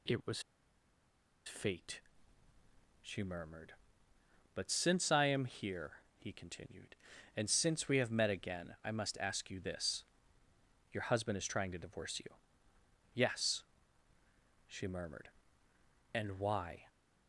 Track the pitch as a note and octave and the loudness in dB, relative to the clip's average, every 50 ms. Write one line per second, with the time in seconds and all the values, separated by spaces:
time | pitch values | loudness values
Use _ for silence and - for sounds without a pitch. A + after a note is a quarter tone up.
0 | _ - A#2+ - - - A2 - - _ _ _ _ _ _ _ _ _ _ _ | _ 0 0 0 0 -4 -4 -4 -6 _ _ _ _ _ _ _ _ _ _ _
1 | _ _ _ _ _ _ _ _ _ - - - - G#2+ F#2 E2 _ - - - | _ _ _ _ _ _ _ _ _ -12 -10 0 0 0 0 0 _ -12 -12 -12
2 | - - - - - - - - - - - - - - - - - - - - | -14 -20 -20 -20 -20 -20 -20 -20 -20 -20 -20 -20 -20 -20 -20 -20 -20 -20 -20 -18
3 | - - - A#2 G2+ F#2 F2+ E2+ E2 D#2 D#2+ D#2+ D#2+ D#2+ - - - - - _ | -14 -8 -4 -4 -4 -2 -4 -6 -6 -8 -12 -14 -16 -18 -20 -20 -20 -20 -20 _
4 | - _ _ _ _ _ - - _ _ _ - F#2+ - - - - E3+ F3+ F3+ | -20 _ _ _ _ _ -20 -20 _ _ _ -6 -2 0 0 4 6 6 6 6
5 | - - D#3 D3 C#3+ C#3+ C#3 C3+ C3 B2 - - - G2+ F#2 F2 D2+ C#2+ - - | 6 6 6 8 8 6 6 4 2 0 -2 -4 -2 -2 -2 -2 -6 -8 -10 -14
6 | - - _ _ - G#2 - - - F2 - - - - - F#2 G2+ - - _ | -20 -20 _ _ -10 -10 -10 -8 -12 -12 -10 -12 -12 -14 -14 -16 -16 -18 -20 _
7 | - - - - - - - A2 G#2+ G#2 - - - E3 D#3+ - - - C#3 C3+ | -20 -20 -20 -18 -20 -6 -2 -2 2 4 4 4 4 4 2 2 2 4 4 4
8 | B2+ A2 A2+ A2+ A2 G#2 G2+ F2+ - - F2+ F2 E2+ - - - - G#2+ A2 A2 | 4 4 4 4 6 4 4 0 -2 -4 -4 -4 -6 -10 -14 -6 -4 -2 -2 0
9 | G#2 - - - G2 G2 F#2+ - - - F#2+ F#2 F#2 F#2+ D#2 - - - - - | -2 -2 -2 -2 -2 -2 -2 -2 -6 -6 -8 -4 -4 -4 -4 0 -2 -2 -2 -2
10 | - _ _ _ _ _ _ _ _ _ - - _ _ _ _ _ _ - G2+ | -8 _ _ _ _ _ _ _ _ _ -20 -20 _ _ _ _ _ _ -4 -4
11 | - - B2 A2+ A2 A#2 G2+ F#2+ - - - G#2+ G2 F#2 F2+ F2 F2+ F2+ - E2+ | 2 2 2 2 2 0 -2 -2 -2 -2 0 0 0 0 -4 -6 -8 -8 -8 -8
12 | D#2+ - - - - - - - _ _ _ _ _ - _ - _ _ _ _ | -6 -6 -6 -6 -8 -10 -16 -18 _ _ _ _ _ -20 _ -20 _ _ _ _
13 | _ _ - A#2 B2 A2 - - - - - - - _ _ _ _ _ _ _ | _ _ 2 2 2 2 2 0 0 0 -2 -2 -6 _ _ _ _ _ _ _
14 | _ _ - _ _ _ _ - _ _ _ _ - - - - G#2 F#2+ F#2 F2+ | _ _ -20 _ _ _ _ -20 _ _ _ _ -20 -16 -8 -6 -4 -4 -2 -4
15 | F2 E2 C#2 A1 - - _ - _ _ _ _ _ _ _ _ - _ _ _ | -6 -6 -8 -12 -14 -16 _ -20 _ _ _ _ _ _ _ _ -20 _ _ _
16 | _ _ - A#2 G#2+ G2+ F#2+ F#2+ G2 G2+ G#2+ G2 F2 E2+ - - - - _ _ | _ _ -4 -2 -2 -2 -2 0 2 2 2 2 0 -4 -8 -12 -16 -20 _ _
17 | _ _ _ _ _ | _ _ _ _ _